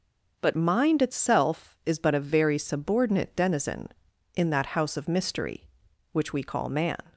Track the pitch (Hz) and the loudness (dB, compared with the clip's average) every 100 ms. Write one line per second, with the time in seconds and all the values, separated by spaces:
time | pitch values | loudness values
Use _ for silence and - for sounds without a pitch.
0 | _ _ _ _ 165 160 170 196 302 311 | _ _ _ _ 0 2 2 2 4 4
1 | 254 - - 208 143 165 - _ - 160 | 2 0 2 4 4 -2 -12 _ -4 0
2 | 156 147 143 156 156 147 - 147 143 220 | 2 0 2 2 2 0 -2 -6 0 0
3 | 247 190 - - 185 151 - - - - | 2 0 -2 0 0 0 -4 -8 -12 -18
4 | _ _ _ - 170 143 135 170 151 - | _ _ _ -2 0 0 -2 -2 -2 -4
5 | - 175 185 - 69 - - _ _ _ | -2 -2 -2 -6 -6 -8 -16 _ _ _
6 | _ 160 147 147 139 127 127 143 170 - | _ -4 -2 -4 -4 -6 -4 -2 -2 -4
7 | - | -10